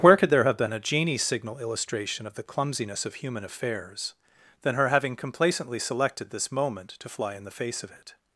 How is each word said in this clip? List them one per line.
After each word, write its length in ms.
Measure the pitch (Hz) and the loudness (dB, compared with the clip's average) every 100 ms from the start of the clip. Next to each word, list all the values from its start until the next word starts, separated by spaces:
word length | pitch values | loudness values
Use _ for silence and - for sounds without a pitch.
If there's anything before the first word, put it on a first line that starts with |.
Where 160 | 175 | 10
could 140 | 190 170 | 8 8
there 160 | 143 | 6
have 100 | 123 | 4
been 160 | - 113 | 2 -2
a 80 | 110 | -2
genie 380 | - 151 165 131 | -2 0 0 -2
signal 420 | - 120 107 127 | -2 -2 -6 -8
illustration 640 | 117 113 - 110 104 - | -6 -4 -4 -4 -4 -8
of 100 | 107 | -8
the 80 | 113 | -12
clumsiness 600 | - - 139 127 107 98 | -8 -4 -4 2 2 2
of 100 | 107 | -6
human 280 | - 135 120 | -6 -6 -6
affairs 680 | 95 - 123 107 90 98 - - _ _ - _ | -8 -4 -2 -2 -6 -8 -10 -10 _ _ -20 _
than 140 | 143 | -2
her 120 | 127 135 | 2 4
having 300 | 143 135 123 | 4 2 -6
complacently 600 | 135 - 170 175 127 117 | -10 2 2 2 -4 -6
selected 520 | - 123 135 - 101 | -2 0 0 -2 -10
this 240 | 107 - | -6 -4
moment 380 | 135 143 98 92 - | -2 -2 -4 -14 -16
to 100 | 117 | -14
fly 260 | - 107 | -6 -6
in 100 | 101 | -6
the 120 | 101 - | -14 -6
face 260 | 120 - | -6 -6
of 60 | - | -12
it? 240 | - - - _ | -16 -20 -20 _